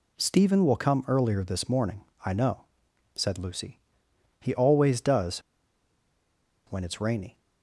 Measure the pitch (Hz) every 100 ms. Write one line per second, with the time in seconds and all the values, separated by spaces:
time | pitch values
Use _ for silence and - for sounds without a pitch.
0 | _ _ - 180 196 196 170 113 143 139
1 | 127 135 120 101 92 92 - 127 104 98
2 | _ _ 95 95 127 - _ _ _ _
3 | _ - - 90 92 - - - _ _
4 | _ _ _ _ 127 - 127 147 143 123
5 | - 127 87 - _ _ _ _ _ _
6 | _ _ _ _ _ _ _ 98 87 -
7 | 107 117 92 _ _ _